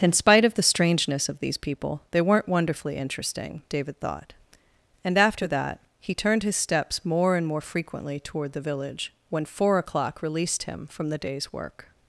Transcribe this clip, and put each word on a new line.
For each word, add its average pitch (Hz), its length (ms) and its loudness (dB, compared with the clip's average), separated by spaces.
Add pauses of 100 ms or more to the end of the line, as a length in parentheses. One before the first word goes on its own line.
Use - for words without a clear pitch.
In 175 120 4
spite 214 300 8
of 226 120 2
the 190 80 2
strangeness 165 640 2
of 143 100 -10
these 135 180 -4
people, 147 520 -6
they 170 120 2
weren't 202 280 4
wonderfully 165 480 0
interesting, - 720 -8
David 143 300 -6
thought. - 340 -8 (720)
And 180 120 0
after 202 320 4
that 139 320 -2 (200)
he - 160 -4
turned 214 260 2
his 202 160 -2
steps - 480 -2
more 180 300 2
and 170 100 0
more 151 160 -2
frequently 147 580 -6
toward 147 340 -6
the 147 80 -6
village 139 520 -6 (160)
when 156 160 -2
four 202 340 2
o'clock 151 440 -2
released 160 420 -2
him - 260 -10
from 151 200 -4
the 151 80 -4
day's 135 340 -6
work. - 380 -12 (200)